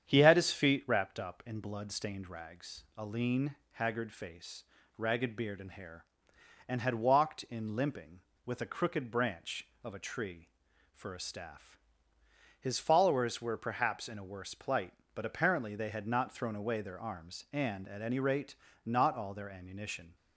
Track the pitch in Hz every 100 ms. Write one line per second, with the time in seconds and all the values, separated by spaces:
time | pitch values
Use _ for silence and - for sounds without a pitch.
0 | _ 139 151 165 - - 143 139 - 110
1 | 95 - 92 - - 110 101 101 104 -
2 | 107 98 90 85 82 90 - - - -
3 | 107 113 120 127 143 139 _ - 113 110
4 | 113 - 92 85 - - _ _ _ -
5 | 110 120 123 107 110 98 95 98 90 82
6 | _ _ _ _ - - - 123 123 117
7 | 120 135 156 - - 117 110 107 143 101
8 | 78 90 _ _ - 120 113 - 170 156
9 | 123 117 123 85 - - - _ 120 98
10 | - - 101 85 82 _ _ _ _ _
11 | 104 90 - 98 85 71 - - _ _
12 | _ _ _ _ - _ 131 120 - 160
13 | 190 135 120 - 117 110 117 98 117 101
14 | - 110 92 98 92 - - 127 90 _
15 | _ - 110 - 170 170 110 104 107 104
16 | 104 123 127 - 117 107 104 110 95 90
17 | 110 87 82 - - 143 131 98 95 101
18 | 113 127 135 139 - - - _ 113 123
19 | 147 131 98 101 101 95 90 98 104 -
20 | 85 87 _